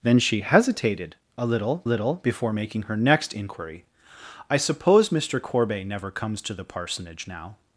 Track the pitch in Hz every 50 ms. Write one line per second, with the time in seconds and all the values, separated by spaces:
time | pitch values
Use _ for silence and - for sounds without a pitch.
0 | - 117 120 123 - - 113 104 101 - 147 208 247 262 226 - - 113 101 87
1 | 90 80 - _ _ _ _ - 120 117 117 110 101 113 147 180 - 117 117 104
2 | 104 127 165 175 - 123 113 - 123 113 107 104 107 107 - 110 101 - 110 107
3 | 117 135 151 156 - - - 104 101 98 - - 85 80 80 85 _ _ _ _
4 | _ - - - - - - - - _ 143 143 - - 151 - - 175 190 214
5 | 220 - 170 156 - - - 127 - - - 123 117 107 107 101 95 98 101 101
6 | 98 98 - - 110 110 107 104 - - 104 90 92 - - 90 87 85 - -
7 | 90 85 82 82 - 98 92 82 80 95 107 _ _ _ _